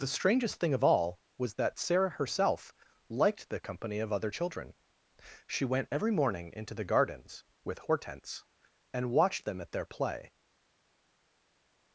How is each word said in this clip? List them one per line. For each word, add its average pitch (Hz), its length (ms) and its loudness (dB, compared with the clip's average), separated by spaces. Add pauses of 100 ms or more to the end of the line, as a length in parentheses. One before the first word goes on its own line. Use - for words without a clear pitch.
The 135 60 -4
strangest 233 520 0
thing 156 140 2
of 120 100 2
all 95 380 4 (160)
was 123 160 -2
that - 240 0
Sarah 185 320 2
herself 143 640 0 (340)
liked 151 420 2
the 101 100 -2
company 104 400 -4
of 107 120 -2
other 104 200 0
children. 135 440 -6 (720)
She - 200 -2
went 127 260 0
every 196 200 0
morning 101 440 2
into 107 200 -8
the 101 100 -4
gardens - 580 0 (200)
(with 95 160 -4
Hortense) - 680 -4 (460)
and 123 180 -2
watched 160 360 2
them 92 160 -4
at - 100 -10
their 90 140 -2
play. 90 480 -6 (1600)